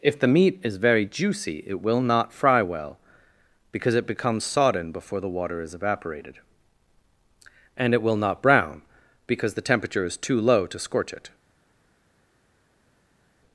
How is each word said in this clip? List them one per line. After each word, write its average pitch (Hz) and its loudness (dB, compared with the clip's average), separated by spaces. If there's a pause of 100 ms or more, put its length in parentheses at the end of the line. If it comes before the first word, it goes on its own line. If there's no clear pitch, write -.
If - 0
the 131 4
meat 175 4
is 104 -4
very 110 4
juicy 101 -4
it 95 -6
will 113 0
not 117 0
fry 127 4
well, 78 -6 (720)
because 113 0
it 117 0
becomes 110 -2
sodden 98 0
before 92 -8
the 95 -6
water 87 -6
is 80 -10
evaporated; 87 -8 (1400)
and 120 2
it 113 0
will 113 2
not 104 -2
brown, 87 4 (420)
because 117 -2
the - -6
temperature 107 0
is 87 -6
too 123 -2
low 110 4
to - -12
scorch - -4
it. - -18 (2250)